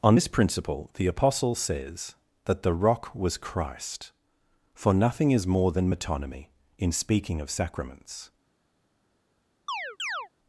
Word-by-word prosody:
On - - +9
this - - +7
principle - - 0
the 95 - 0
Apostle 130 +5 +2
says, 70 -9 -4 0.3
that - - -1
the 90 - +3
rock 110 +7 +2
was 90 -3 -1
Christ, - - -7 0.6
for 105 - +2
nothing 120 +8 +4
is 115 -8 +3
more 95 0 +3
than 90 +1 +2
metonymy 70 -7 -4 0.3
in 90 -3 0
speaking 90 -2 0
of 70 -1 -9
sacraments. 65 0 -6
90 Hz, 120 wpm, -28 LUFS, 80-110 Hz, 0.6 s, On